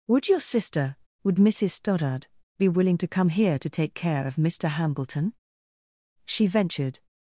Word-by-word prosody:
"Would 255 +5 +2
your 390 -2 +4
sister 160 - +1 0.3
would 195 -1 +1
Missus 205 -3 +4
Stoddard 145 -11 -1 0.3
be 195 -1 +3
willing 185 0 +2
to 180 - -3
come 185 +1 +1
here 180 -5 +1
to 160 - -6
take 155 0 -3
care 150 -6 -2
of 130 - -8
Mister 165 +1 +1
Hambleton?" 150 - -3 0.9
she 220 - +2
ventured. 170 -10 -1
175 Hz, 160 wpm, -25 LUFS, 150-200 Hz, 0.9 s, your